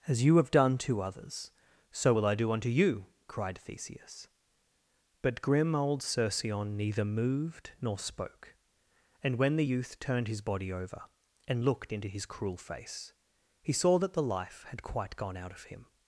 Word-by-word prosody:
"As 130 -5 +2
you 160 +4 +9
have 165 - +6
done 130 -4 +6
to 125 -5 -1
others, 95 0 -8 0.4
so 125 - +5
will 110 -2 +4
I 105 0 +3
do 115 0 +1
unto 110 +2 -1
you!" 120 - +3 0.2
cried - - -6
Theseus. - - -13 0.9
But 125 -1 0
grim 150 +3 +3
old 145 -2 +1
Cercyon 105 -4 -1
neither 105 +1 -1
moved 130 +10 -2
nor 105 -6 -3
spoke; - - -8 0.7
and 130 -3 +1
when 140 +3 +4
the 155 -2 +3
youth 125 -2 -2
turned 120 -4 -1
his 110 -1 -5
body 95 -3 -3
over 90 0 -8 0.4
and 120 -2 0
looked 130 -4 0
into 105 0 -5
his 100 0 -7
cruel 95 -4 -6
face, - - -10 0.5
he - - -1
saw 180 +5 +5
that 195 0 -1
the 160 - +2
life 95 -9 -4
had - - -11
quite - - -6
gone 95 -3 -7
out 90 0 -11
of 95 - -16
him. - - -17
120 Hz, 175 wpm, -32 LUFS, 105-140 Hz, 0.9 s, you